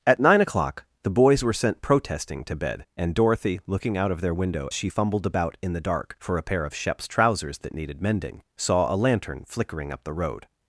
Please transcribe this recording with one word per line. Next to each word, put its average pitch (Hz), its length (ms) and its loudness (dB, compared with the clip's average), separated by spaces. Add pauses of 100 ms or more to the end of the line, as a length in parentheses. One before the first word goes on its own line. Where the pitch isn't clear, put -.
At 131 120 6
nine 175 220 6
o'clock 80 440 -2 (180)
the 101 80 0
boys 131 320 6
were 117 100 0
sent - 280 0
protesting - 640 0
to 85 100 -6
bed, 73 300 -6 (120)
and 85 160 -2
Dorothy, 110 540 2
looking 98 300 -2
out 95 140 0
of 85 100 -4
their 87 120 0
window 85 400 -2
she 98 160 -4
fumbled 104 400 0
about 87 340 -2
in 92 120 -4
the 85 80 -2
dark 82 380 -4
for 90 180 -2
a 80 60 -2
pair 87 220 -2
of 71 100 -8
Shep's - 320 -6
trousers 101 520 0
that - 160 -10
needed 73 260 -8
mending, 95 400 -2 (160)
saw 90 360 2
a 98 40 0
lantern 98 500 0
flickering 76 460 -6
up 67 100 -12
the 73 100 -8
road. 78 340 -4 (220)